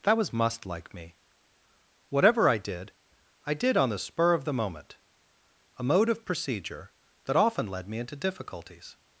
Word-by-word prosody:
That 215 +2 +5
was 220 - -1
must 115 -1 -1
like 85 -2 -9
me. 85 0 -15 0.9
Whatever 210 +12 +6
I 115 - +3
did, 100 -1 -8 0.5
I 150 - 0
did 255 +13 +1
on 135 - +4
the 105 -3 -3
spur 170 - +2
of 170 - -1
the 150 - -2
moment, 100 - -5 0.8
a 125 - -8
mode 185 - +4
of 230 0 -1
procedure 130 - -5 0.3
that 135 - -2
often 215 - +3
led 95 -1 -8
me 110 +2 -6
into 120 +4 -7
difficulties. 190 +6 -8
130 Hz, 170 wpm, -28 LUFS, -, 0.9 s, Whatever